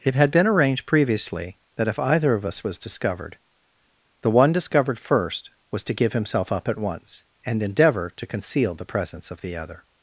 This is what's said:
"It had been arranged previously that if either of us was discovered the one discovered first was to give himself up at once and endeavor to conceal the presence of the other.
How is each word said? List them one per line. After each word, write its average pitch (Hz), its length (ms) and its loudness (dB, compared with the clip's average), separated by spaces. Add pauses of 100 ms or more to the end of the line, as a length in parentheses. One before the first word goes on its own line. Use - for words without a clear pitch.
"It 131 120 0
had 143 160 4
been 175 160 4
arranged 147 400 0
previously 107 680 0 (180)
that 113 120 0
if 104 120 -4
either 143 340 2
of 101 120 -2
us - 180 0
was 98 160 -4
discovered 82 580 -2 (840)
the 113 100 2
one 131 220 6
discovered 139 460 0
first - 520 -2 (200)
was 104 140 -4
to - 80 -2
give 113 200 2
himself 107 380 0
up 95 160 -2
at 110 120 -4
once - 460 -6 (200)
and 113 180 -2
endeavor 104 480 2
to - 160 -12
conceal 104 480 0
the - 100 -12
presence - 460 -6
of 87 100 -12
the 87 140 -8
other. 80 300 -12 (180)